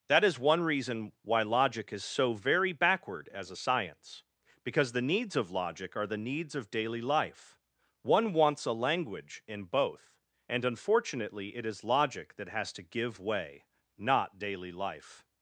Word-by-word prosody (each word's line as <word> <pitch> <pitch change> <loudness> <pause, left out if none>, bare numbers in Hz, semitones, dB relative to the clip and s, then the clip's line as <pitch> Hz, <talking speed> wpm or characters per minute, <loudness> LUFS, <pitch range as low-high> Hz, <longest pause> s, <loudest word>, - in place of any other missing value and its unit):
That - - +7
is 180 -11 +5
one 155 +6 +5
reason 125 -9 -1
why 110 +1 +3
logic 115 0 +2
is 100 - -6
so 125 -3 +1
very 180 - +3
backward 175 +4 +2
as - - -9
a - - -12
science, - - -2 0.4
because 140 -5 +2
the 125 0 0
needs 195 - 0
of 95 -6 0
logic 90 0 -5
are 105 0 -2
the 110 - -3
needs 145 +7 -5
of 120 -8 -5
daily 115 +1 -3
life. 145 +5 -1 0.4
One 220 -3 +4
wants 150 -2 +4
a - - +1
language 125 - -2
in 105 -2 -9
both, 85 - -2 0.3
and 120 +1 -1
unfortunately 120 - 0
it 120 -2 -7
is 105 -3 -6
logic 130 +3 +1
that - - -8
has - - -4
to - - -11
give 120 -1 -5
way, 70 0 -4 0.3
not 100 -1 +1
daily 95 -3 -6
life. 100 +3 -8
120 Hz, 165 wpm, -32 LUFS, 105-150 Hz, 0.4 s, That